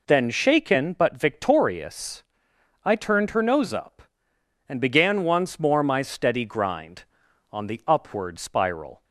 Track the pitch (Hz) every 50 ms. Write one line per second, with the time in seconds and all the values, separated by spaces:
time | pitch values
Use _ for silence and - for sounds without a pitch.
0 | _ - 151 135 120 120 117 - - 262 294 320 - - 196 135 139 175 175 _
1 | 175 - - 127 - 151 - _ - - 285 311 208 113 90 85 73 80 - -
2 | - - - - _ _ _ _ _ _ _ _ _ _ _ _ _ 190 220 226
3 | - - 214 202 208 202 - 220 220 233 262 294 254 139 110 90 67 - _ _
4 | - _ _ _ _ _ _ _ _ _ _ _ _ - 143 123 120 131 120 151
5 | 170 190 208 202 180 165 170 175 185 175 - - 160 147 147 147 147 143 131 135
6 | 139 - - - - 123 117 123 120 107 - 110 101 95 90 80 80 80 90 -
7 | - _ _ _ _ _ _ _ _ _ - 104 104 101 110 117 _ - 160 147
8 | - - - 104 92 90 85 82 - - - 117 95 92 87 80 76 65 - _
9 | _ _